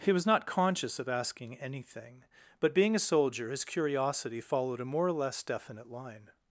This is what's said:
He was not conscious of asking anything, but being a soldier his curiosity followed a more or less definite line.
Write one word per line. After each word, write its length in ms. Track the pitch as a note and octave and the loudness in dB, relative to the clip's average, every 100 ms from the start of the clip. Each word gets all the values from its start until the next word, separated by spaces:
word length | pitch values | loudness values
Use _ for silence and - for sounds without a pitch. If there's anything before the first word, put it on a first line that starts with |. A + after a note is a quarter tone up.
He 80 | G3+ | 4
was 140 | F#3 | 2
not 220 | G3 G#3+ - | 4 2 2
conscious 500 | - F#3 F3+ B2 - | 2 2 2 -4 -4
of 100 | C3 | -2
asking 500 | B2 A#2+ - A#2 B2 | -2 -4 -8 -14 -10
anything, 640 | C3+ C3+ B2 A2+ A#2 B2+ _ - - _ | -10 -10 -12 -14 -16 -20 _ -20 -20 _
but 140 | D#3+ | 2
being 220 | D#3+ G#3 | 4 4
a 40 | A3 | 4
soldier 520 | - D#3+ C#3 A#2 A#2 | 4 6 4 0 -6
his 120 | C3+ | -4
curiosity 800 | - F3+ D3+ C#3 C3+ C#3+ A#2+ A#2 | -4 -2 0 2 0 0 -4 -8
followed 400 | - C#3 B2+ A#2+ | -2 0 0 -4
a 40 | |
more 200 | B2+ D3 | -2 0
or 60 | F3+ | 0
less 320 | D#3+ C3+ - | 0 -2 -4
definite 480 | - A#2 - G#2+ A#2+ | -6 -6 -6 -16 -12
line. 400 | A#2+ C3 G#2+ G#2+ _ _ | -12 -12 -16 -20 _ _